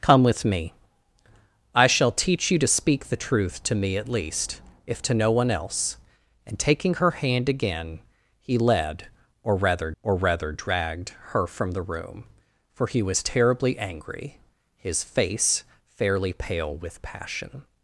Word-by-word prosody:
Come 135 -2 +8
with 120 -3 +3
me. 90 -7 -1 1.0
I - - +9
shall 120 - +5
teach 180 +5 +1
you 175 - +4
to 135 - +3
speak 145 -4 +3
the 120 - -3
truth 100 -5 -2
to 120 - 0
me 100 -1 -1
at 105 +5 -6
least, 110 -10 -3 0.3
if - - -6
to - - +1
no 110 -1 +3
one 120 +2 +3
else," 95 - -1 0.5
and - - -11
taking 150 +5 +2
her 175 0 +3
hand 125 -5 -1
again, 80 - -3 0.4
he 125 -2 -1
led, 115 -11 +1 0.4
or 105 - +1
rather 90 -4 0
or 100 -3 +1
rather 85 -4 0
dragged, 85 +1 -3 0.2
her - - 0
from 90 - -5
the 95 +1 -4
room, 80 -1 -9 0.5
for - - -2
he 120 - -1
was 95 -2 +1
terribly 125 +1 +2
angry, 90 -7 -9 0.4
his - - -2
face - - +2 0.3
fairly 95 -1 0
pale 80 -5 -5
with 85 +2 -13
passion. - - -10
100 Hz, 160 wpm, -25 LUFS, 85-125 Hz, 1.0 s, I